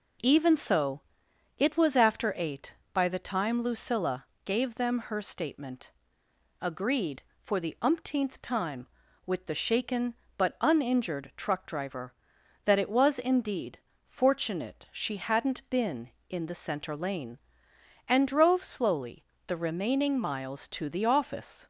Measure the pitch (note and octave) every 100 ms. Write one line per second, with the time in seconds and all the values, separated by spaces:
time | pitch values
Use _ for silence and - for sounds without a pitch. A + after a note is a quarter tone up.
0 | _ _ A#3+ D#4 E4 D#4+ - F3 C#3+ C#3
1 | _ _ _ _ _ _ - - D#4+ B3+
2 | A3 - A#3+ - E3 C#3 - _ _ F#3
3 | F3+ F3+ - F#3+ G#3 A#3+ A#3+ A3+ - A3+
4 | D#3+ B2+ _ _ - G#3 B3+ A3+ A#3+ A#3+
5 | - G#3+ G3+ - D#3 - C#3 B2+ - _
6 | _ _ _ _ _ _ F3+ D#3 G#3 C#4
7 | E3+ C3+ _ _ - G3 E3 - A#3+ E4
8 | - C#4+ C#4 - - A#3+ E3 C3 B2 _
9 | _ _ - F#3 - D3+ - A#3 B3 B3
10 | A#3+ - _ - F#3 - C#4 D#4+ B3 B3+
11 | A3+ C#3+ C3+ - - F#3 - D3+ C#3 C3
12 | B2+ _ _ _ _ _ - G3+ F#3+ A3+
13 | C#4 C#4 B3+ B3+ A3 F#3+ B2 - _ _
14 | _ - C4 C4+ - F3+ A2+ - - -
15 | - G3+ - A3+ C4+ C4 _ B3+ A3 B2
16 | A#2+ _ _ F3+ D#3+ F3 - D3 - D3
17 | F#3 F#3+ A#2+ A#2+ _ _ _ _ _ _
18 | - B3+ C#4 C#4 E4 F4+ - - A3+ D#3
19 | B2 - _ _ - E3+ E3 E3+ G#3 C4+
20 | C#4+ C4+ F3+ C3+ C3 C#3 - - D3 E3
21 | A3 C#4 C4 - - -